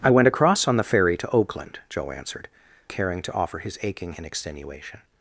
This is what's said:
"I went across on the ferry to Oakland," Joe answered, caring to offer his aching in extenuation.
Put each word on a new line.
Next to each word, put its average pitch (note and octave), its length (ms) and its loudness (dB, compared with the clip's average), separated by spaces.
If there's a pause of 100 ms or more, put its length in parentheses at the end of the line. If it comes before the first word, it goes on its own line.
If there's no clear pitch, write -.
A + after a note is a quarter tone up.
"I C3+ 60 4
went B2+ 180 8
across D#3+ 400 4
on B2 100 2
the A2 60 2
ferry F2+ 340 4
to - 140 -8
Oakland," E2+ 480 0 (100)
Joe C#2 220 -6
answered, - 360 -12 (420)
caring F2+ 340 -4
to - 100 -8
offer E2+ 260 -2
his - 240 -10
aching F2+ 360 -6
in D#2+ 80 -12
extenuation. C#2+ 760 -12 (200)